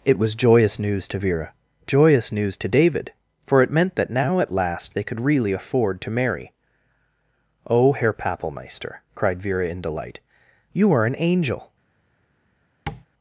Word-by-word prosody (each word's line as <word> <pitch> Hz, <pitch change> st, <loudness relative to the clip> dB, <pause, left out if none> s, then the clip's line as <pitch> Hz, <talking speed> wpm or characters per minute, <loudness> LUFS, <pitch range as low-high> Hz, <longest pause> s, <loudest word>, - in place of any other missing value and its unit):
It 135 Hz, -, +3 dB
was 110 Hz, 0 st, 0 dB
joyous 115 Hz, -2 st, +5 dB
news 100 Hz, -3 st, -3 dB
to 100 Hz, -, -5 dB
Vera, 85 Hz, -5 st, -3 dB, 0.3 s
joyous 140 Hz, -3 st, +5 dB
news 105 Hz, -2 st, -3 dB
to -, -, -5 dB
David, 165 Hz, 0 st, +2 dB, 0.3 s
for 135 Hz, -1 st, +5 dB
it 125 Hz, -, +3 dB
meant 175 Hz, +5 st, +1 dB
that -, -, 0 dB
now 135 Hz, +10 st, 0 dB
at -, -, -1 dB
last 90 Hz, -2 st, -3 dB
they 100 Hz, -, -3 dB
could 120 Hz, +1 st, -8 dB
really 130 Hz, -6 st, +1 dB
afford 95 Hz, -1 st, -2 dB
to -, -, -8 dB
marry. 120 Hz, 0 st, -3 dB, 1.1 s
"Oh, 125 Hz, +4 st, +4 dB
Herr 115 Hz, -6 st, 0 dB
Pappelmeister," -, -, -8 dB
cried 90 Hz, 0 st, -2 dB
Vera 95 Hz, -3 st, -2 dB
in 90 Hz, +2 st, -9 dB
delight, -, -, -8 dB, 0.5 s
"You 205 Hz, +2 st, +3 dB
are 110 Hz, -, +3 dB
an 125 Hz, +5 st, -1 dB
angel!" 170 Hz, 0 st, -1 dB
115 Hz, 155 wpm, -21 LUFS, 95-135 Hz, 1.1 s, joyous